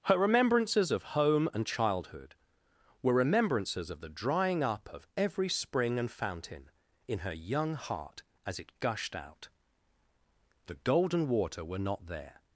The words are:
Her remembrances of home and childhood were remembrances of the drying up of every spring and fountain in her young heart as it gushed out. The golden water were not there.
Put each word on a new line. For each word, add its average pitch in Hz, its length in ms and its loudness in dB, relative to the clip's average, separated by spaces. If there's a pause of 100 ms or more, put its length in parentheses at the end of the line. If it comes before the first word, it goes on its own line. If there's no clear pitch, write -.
Her 190 140 6
remembrances 220 720 4
of 101 120 0
home 151 500 2
and 110 120 0
childhood 92 720 -2 (680)
were 127 100 4
remembrances 127 760 2
of 78 120 -8
the 80 80 -10
drying 165 540 0
up 110 280 -2
of - 240 -14
every 190 340 0
spring 123 500 0
and 120 100 0
fountain 85 600 -8 (380)
in 107 120 -2
her 85 140 -4
young 131 420 -4
heart 87 480 -8 (220)
as 92 140 -6
it 85 200 -16
gushed - 360 -4
out. 76 340 -12 (1160)
The 85 80 -10
golden 165 520 2
water 101 360 0
were 87 160 -6
not 98 280 -2
there. 76 340 -10 (140)